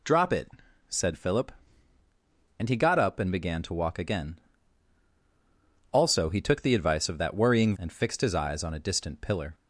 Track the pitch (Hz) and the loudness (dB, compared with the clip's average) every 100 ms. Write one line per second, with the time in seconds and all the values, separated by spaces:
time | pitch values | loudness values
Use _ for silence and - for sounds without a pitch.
0 | - 160 180 90 - - _ _ _ - | 2 2 2 -2 -4 -18 _ _ _ -2
1 | 92 80 90 107 135 - _ _ _ _ | -2 -2 -2 0 -2 -12 _ _ _ _
2 | _ _ _ _ _ - 113 120 156 175 | _ _ _ _ _ -8 -2 2 4 4
3 | 101 - 92 92 87 82 80 85 82 - | 2 2 -2 0 -2 -4 -4 -4 -4 -4
4 | 87 101 76 87 _ _ _ _ _ _ | -4 -4 -6 -12 _ _ _ _ _ _
5 | _ _ _ _ _ _ _ _ _ 131 | _ _ _ _ _ _ _ _ _ 2
6 | 160 - 80 98 - 147 135 117 80 78 | 4 2 0 -2 0 0 2 2 2 0
7 | - 80 80 98 120 117 110 98 85 - | -2 -4 -4 2 4 4 2 0 -6 -4
8 | 117 - 123 85 73 78 82 80 95 - | -4 -2 0 0 -2 -4 -6 -6 -4 -4
9 | - - - 98 73 82 | -6 -12 -4 -4 -4 -12